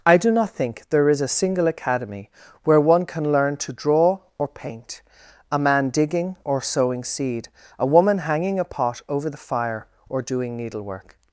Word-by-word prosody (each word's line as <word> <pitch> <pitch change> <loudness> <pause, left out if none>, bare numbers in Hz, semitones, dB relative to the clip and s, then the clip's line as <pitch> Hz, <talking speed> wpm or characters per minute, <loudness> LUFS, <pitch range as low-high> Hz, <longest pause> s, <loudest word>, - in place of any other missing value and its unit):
I 170 +1 +9
do 230 +6 +2
not 225 -2 +2
think 120 -9 -6
there 145 -1 +4
is 145 -1 +3
a 140 - 0
single 185 +4 +1
academy 125 -10 -4 0.3
where 155 -1 +6
one 165 +4 +5
can 155 -3 -3
learn 140 0 +2
to 140 - -5
draw 160 +8 +2 0.2
or 145 - -1
paint 115 -4 -13 0.5
a 145 - +1
man 140 -2 +3
digging 170 +6 -1
or 140 -2 -1
sowing 125 -2 -1
seed, 125 -2 -4 0.3
a 130 - 0
woman 175 +8 +5
hanging 175 +4 -1
a - - -2
pot 120 -8 -3
over 145 +2 -2
the 145 0 -14
fire 115 -2 -4 0.2
or 130 - -4
doing 125 -1 -5
needlework. 105 -5 -10
145 Hz, 180 wpm, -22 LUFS, 125-165 Hz, 0.5 s, I